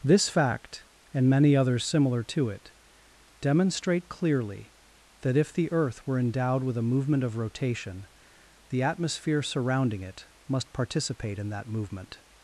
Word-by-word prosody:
This 190 +9 +6
fact, 145 - -1 0.3
and 130 -2 +4
many 140 +2 +7
others 130 -4 +3
similar 130 -7 +2
to 130 +1 -1
it, 100 -1 -13 0.7
demonstrate 175 +4 +2
clearly 130 - -2 0.5
that 130 0 0
if 150 0 +3
the 170 -3 -1
earth 155 -8 -1
were 135 -2 -1
endowed 125 +2 0
with 130 -2 -2
a - - -1
movement 135 +3 +1
of 115 -3 -3
rotation, 110 -4 -5 0.6
the 130 0 -1
atmosphere 155 0 0
surrounding 130 -6 0
it 95 0 -13 0.2
must 130 -1 -3
participate 125 -5 -3
in 105 0 -6
that 105 +3 -8
movement. 105 -4 -8
130 Hz, 145 wpm, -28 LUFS, 115-145 Hz, 0.7 s, many